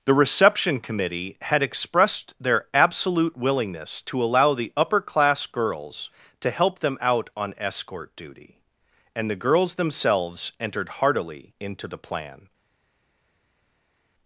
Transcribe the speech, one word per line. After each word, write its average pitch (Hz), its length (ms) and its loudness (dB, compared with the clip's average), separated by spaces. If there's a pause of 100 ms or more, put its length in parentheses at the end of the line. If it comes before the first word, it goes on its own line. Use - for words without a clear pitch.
The 135 100 6
reception 143 640 4
committee 92 600 -6
had 147 200 0
expressed - 760 0
their 123 340 2
absolute 165 640 2
willingness 120 680 -4
to 127 200 -2
allow 127 320 4
the 120 200 -6
upper 165 240 0
class 143 460 2
girls 80 640 -6 (300)
to 131 100 -2
help 185 300 0
them 135 220 -2
out 123 360 0
on 101 220 -6
escort 95 560 -6
duty 71 420 -18 (560)
and 110 160 -4
the 107 60 -2
girls 156 400 0
themselves 101 840 -2
entered 101 280 -6
heartily 87 720 -2
into 101 260 -10
the 85 140 -12
plan. 76 480 -10 (1800)